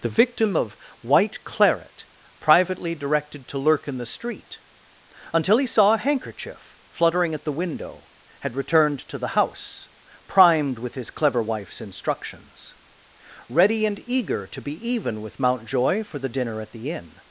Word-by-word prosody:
The - - -2
victim 225 -4 +2
of 110 - -1 0.2
"white - - +2
claret" - - +1 0.3
privately 175 +1 +3
directed 150 -2 -3
to 140 - -2
lurk 155 +2 +2
in 135 -3 -4
the 120 - -5
street, 235 - -4 0.7
until 175 +6 +4
he 270 +1 +1
saw 215 -2 +6
a - - +3
handkerchief 275 +4 -4
fluttering 170 -1 +2
at 150 - -9
the 150 - -1
window 165 +3 -6 0.3
had - - -5
returned 150 +1 +3
to - - -4
the - - -3
house; - - -1 0.4
primed 160 -9 +5
with 125 0 -7
his 130 -3 -2
clever 140 -6 +1
wife's 110 -3 -3
instructions; - - -3 0.7
ready 215 +6 +4
and 205 -1 -2
eager 245 - -1
to - - -4
be 145 - -5 0.2
even 220 - -2
with 110 +3 -11
Mountjoy 125 - +1
for 205 -8 -8
the 135 -1 -4
dinner 115 -3 -3
at 110 - -9
the 115 +4 -7
inn. 85 - -8
150 Hz, 160 wpm, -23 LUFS, 125-195 Hz, 0.7 s, saw